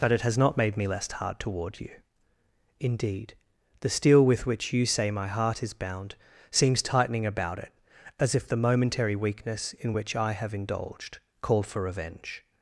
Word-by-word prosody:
But 120 - +4
it 115 -1 +4
has 120 -2 +1
not 135 +2 +4
made 110 -2 +2
me 100 -2 -1
less 95 -1 -4
hard - - -6
toward 90 -5 -7
you; - - -11 0.9
indeed, 115 -4 -3 0.5
the - - -1
steel 145 -2 +8
with 130 0 +3
which 120 -3 -2
you 125 -1 +2
say 105 -2 +2
my 100 -1 -4
heart 115 +2 -1
is 110 -3 -5
bound 95 -1 -9 0.3
seems 130 -5 +5
tightening 120 -4 +1
about 95 -3 -3
it, 95 - -13 0.4
as - - +2
if - - 0
the - - -1
momentary 120 -2 +2
weakness 105 +1 -4
in 115 -2 -5
which 110 0 -3
I 110 -1 -1
have 105 0 -6
indulged 100 0 -7 0.2
called 105 -3 +2
for 105 -1 -5
revenge. 90 -3 -8
110 Hz, 180 wpm, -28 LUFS, 100-120 Hz, 0.9 s, steel